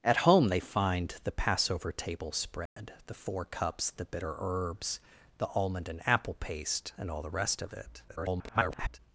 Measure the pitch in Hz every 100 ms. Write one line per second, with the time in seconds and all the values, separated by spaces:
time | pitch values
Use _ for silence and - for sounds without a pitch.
0 | - 120 165 185 113 90 - 104 95 90
1 | 87 - - - - 107 - 90 85 -
2 | - 85 80 - - - 85 - 104 -
3 | - - - 95 85 - 85 - - -
4 | 90 87 85 - 95 92 87 - - -
5 | - - - - 113 104 95 92 82 82
6 | - 120 - - - 78 76 - - -
7 | 87 78 76 87 101 - - - - -
8 | - - - 90 - - 92 - - -
9 | -